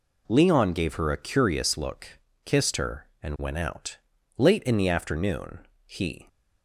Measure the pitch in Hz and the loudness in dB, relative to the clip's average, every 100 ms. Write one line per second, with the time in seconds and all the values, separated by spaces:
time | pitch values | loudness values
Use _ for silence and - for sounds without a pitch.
0 | _ _ - 117 185 151 101 87 80 - | _ _ 0 4 6 6 4 2 -2 0
1 | 78 73 - 135 117 69 60 - 67 - | -2 -2 -2 2 2 2 -2 -2 -6 -8
2 | - - _ _ - 143 - - 64 76 | -20 -20 _ _ 0 0 0 -4 -6 -6
3 | - _ 78 73 69 76 80 - - - | -16 _ -10 -6 -6 -4 -6 -8 -14 -16
4 | _ _ _ - 143 220 - 110 92 85 | _ _ _ 2 4 4 0 0 2 0
5 | - 78 101 69 50 - - _ _ - | -2 -2 -2 -4 -8 -16 -20 _ _ -6
6 | 87 - - _ _ _ | -6 -6 -18 _ _ _